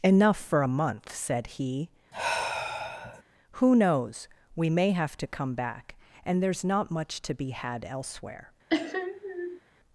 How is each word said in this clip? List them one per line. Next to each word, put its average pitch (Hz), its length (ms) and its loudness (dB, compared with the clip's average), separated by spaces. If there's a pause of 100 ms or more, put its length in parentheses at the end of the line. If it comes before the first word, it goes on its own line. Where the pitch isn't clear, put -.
"Enough 190 340 8
for - 260 2
a 135 60 2
month," 131 460 -2
said 120 340 -4
he, 135 440 -4 (1600)
"who 254 220 4
knows, 165 540 2 (260)
we 165 140 0
may 175 220 4
have 175 260 -2
to 143 100 -4
come 131 280 -4
back, 120 400 -6 (280)
and 185 200 2
there's 190 200 0
not 196 280 0
much 160 320 -4
to 156 100 -6
be 131 160 -4
had 120 340 -6
elsewhere." - 720 -10 (1400)